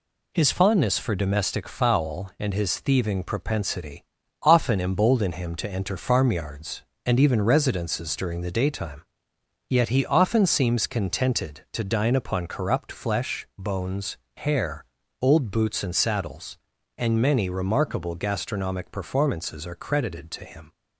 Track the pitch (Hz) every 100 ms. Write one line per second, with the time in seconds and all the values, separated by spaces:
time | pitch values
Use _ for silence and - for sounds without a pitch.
0 | _ _ _ - 151 - 196 214 110 -
1 | - 95 98 101 98 107 - - 123 98
2 | 80 78 95 - 104 98 101 - - 131
3 | 107 95 - 98 - 110 101 - 76 -
4 | _ _ _ _ 151 165 - 98 90 95
5 | 110 127 98 87 87 85 107 92 98 95
6 | - 123 131 87 76 73 80 - _ _
7 | - 120 143 117 104 147 139 92 85 -
8 | 82 - 92 85 87 90 143 - 80 71
9 | _ _ _ _ _ _ _ 123 120 131
10 | - 143 185 226 196 - 123 117 - 117
11 | 95 - 131 120 87 78 _ - 98 107
12 | 110 131 - 92 87 - 92 127 - -
13 | 117 110 131 - - - 98 95 92 95
14 | 98 - _ - 147 143 82 73 - _
15 | _ _ 131 156 113 110 110 - 95 -
16 | 117 104 87 69 - - _ _ _ -
17 | 120 113 131 139 92 92 95 113 151 98
18 | 87 85 104 101 - 101 95 92 - -
19 | 90 135 147 85 - 78 85 87 - 147
20 | 117 80 76 - - 80 78 _ _